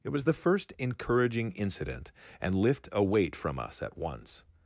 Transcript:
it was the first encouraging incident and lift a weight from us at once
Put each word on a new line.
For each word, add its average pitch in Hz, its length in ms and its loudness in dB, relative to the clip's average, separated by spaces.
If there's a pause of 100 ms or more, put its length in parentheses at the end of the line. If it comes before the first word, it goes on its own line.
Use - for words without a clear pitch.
it 147 60 -6
was - 140 -2
the 160 100 4
first - 460 0
encouraging 120 720 2
incident 90 600 -4 (280)
and 92 160 0
lift 113 360 2
a 101 120 4
weight 95 320 2
from 69 240 -4
us - 220 -6
at - 160 -8
once 65 480 -6 (200)